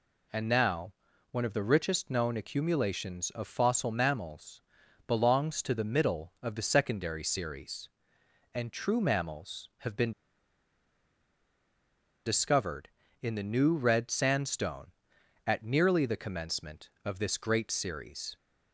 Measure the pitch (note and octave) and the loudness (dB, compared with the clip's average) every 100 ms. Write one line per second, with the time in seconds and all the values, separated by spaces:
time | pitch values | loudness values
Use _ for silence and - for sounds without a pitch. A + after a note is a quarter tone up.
0 | _ _ _ A2 A2 A#2+ A2+ E2+ F#2 _ | _ _ _ -6 0 4 4 0 -8 _
1 | _ _ _ B2 A#2+ G#2 G2+ D3+ - F3+ | _ _ _ -2 0 0 4 4 4 -2
2 | - B2+ A#2+ A#2 - C#3+ E3 D#3+ G#2 F#2 | 0 0 0 -2 -2 -2 0 0 0 -2
3 | G2 F2+ F#2 - G#2 - B2 B2 B2 A2+ | -8 -6 -6 -6 -8 2 2 2 -2 0
4 | C3+ C3+ E2 D#2 - - _ _ _ _ | 0 0 -6 -10 -16 -20 _ _ _ _
5 | - A2+ A#2+ C3 D#3 - - A2 G#2+ B2+ | -2 4 6 4 2 -4 -2 -2 0 2
6 | D3 D#2+ D#2+ _ A#2+ G#2+ - C#3+ - G#2+ | 2 0 -6 _ -6 -4 2 2 2 -4
7 | E2+ D#2+ - - E2 C#2 - - - _ | -4 -4 -4 -4 -4 -8 -12 -14 -16 _
8 | _ _ _ _ _ B2 A#2+ - - A#3+ | _ _ _ _ _ -6 -6 -4 0 2
9 | F3+ G2+ E2 D2+ - - - _ A#2+ G#2 | 4 2 0 -8 -12 -14 -16 _ -6 0
10 | A#2 G#2+ _ _ _ _ _ _ _ _ | -2 -2 _ _ _ _ _ _ _ _
11 | _ _ _ _ _ _ _ _ _ _ | _ _ _ _ _ _ _ _ _ _
12 | _ _ A#2 - - C#3+ G2 C#2+ - _ | _ _ -2 -2 2 2 2 -8 -12 _
13 | _ _ A#2 G#2+ G2+ A#2+ D3 E3 A#2+ A2+ | _ _ -4 -2 0 4 4 6 4 4
14 | A#2 - C3+ C#3 C#3 - F#2 C#2 - _ | 2 0 2 2 0 -2 -4 -4 -14 _
15 | _ _ _ _ - G#2+ A2 C#3+ F#3 F3 | _ _ _ _ -2 -2 0 2 4 2
16 | B2+ G#2+ A2 F2+ E2 - D#2 D#2 - _ | 2 -2 -4 -6 -6 -6 -8 -14 -18 _
17 | G#2 G2 G#2 - A2+ A2+ A2+ - G2 D2+ | -8 -4 -4 -2 0 0 0 -6 -4 -6
18 | A1+ - - - _ _ _ | -10 -12 -12 -14 _ _ _